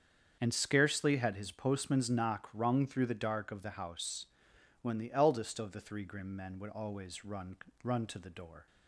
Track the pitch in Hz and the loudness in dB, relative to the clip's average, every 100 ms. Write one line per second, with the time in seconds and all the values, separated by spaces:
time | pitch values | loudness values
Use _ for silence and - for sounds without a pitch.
0 | _ _ _ _ 120 - - 143 147 - | _ _ _ _ 0 2 4 6 6 4
1 | 147 139 120 98 98 - 131 135 - 135 | 2 2 0 -2 -10 -2 0 0 2 2
2 | 120 120 113 104 - 107 117 131 135 131 | 4 2 2 -2 -6 0 4 4 2 0
3 | 123 107 110 110 101 104 101 101 90 85 | 0 0 0 -2 -4 -8 -8 -8 -8 -6
4 | - - - _ _ - - _ 120 110 | -6 -8 -12 _ _ -20 -20 _ -4 -4
5 | 120 131 151 123 107 - 107 101 - 104 | -2 6 6 6 -4 -6 -6 -8 -8 -8
6 | 92 101 95 98 95 92 104 107 107 101 | -6 -8 -8 -8 -8 -8 -10 -6 -6 -6
7 | 92 - 101 101 92 92 - _ 120 123 | -10 -12 -8 -8 -8 -12 -18 _ 0 0
8 | 110 98 90 82 85 80 - _ | 0 -8 -12 -14 -14 -16 -20 _